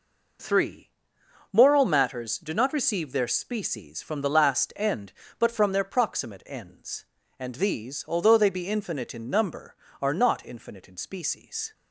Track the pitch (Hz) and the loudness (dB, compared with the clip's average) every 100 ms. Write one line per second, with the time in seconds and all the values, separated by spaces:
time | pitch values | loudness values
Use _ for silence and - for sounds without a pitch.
0 | _ _ _ _ - 202 127 85 _ _ | _ _ _ _ 2 2 2 -6 _ _
1 | _ _ _ _ _ 202 269 294 233 147 | _ _ _ _ _ 6 6 6 4 4
2 | 131 123 117 - 151 170 262 294 - 196 | 2 -2 -8 -8 -4 0 0 0 -2 -4
3 | 147 131 120 - - 233 - 110 76 78 | -2 -2 0 -2 -4 -6 -6 -8 -10 -14
4 | - 147 139 156 147 127 - - 214 131 | -6 -2 2 4 4 0 -6 -4 -2 -2
5 | 101 _ - - 233 - 202 196 196 254 | -8 _ -20 0 0 2 2 2 0 0
6 | 220 - 123 98 - 131 92 - - - | 0 -2 -8 -12 -10 -10 -10 -18 -14 -14
7 | _ _ _ _ 127 123 202 135 113 143 | _ _ _ _ -8 -2 -2 -2 -6 -10
8 | - 170 202 226 202 175 175 214 190 147 | -4 2 6 6 4 2 -2 -2 -2 -4
9 | 120 117 117 190 202 78 69 _ - - | -4 -6 -2 0 0 -4 -14 _ -20 -4
10 | 139 160 233 135 123 123 - 101 - 92 | -2 2 2 0 -6 -12 -12 -14 -14 -14
11 | - 190 - - - - - _ _ | -10 -8 -6 -8 -10 -10 -10 _ _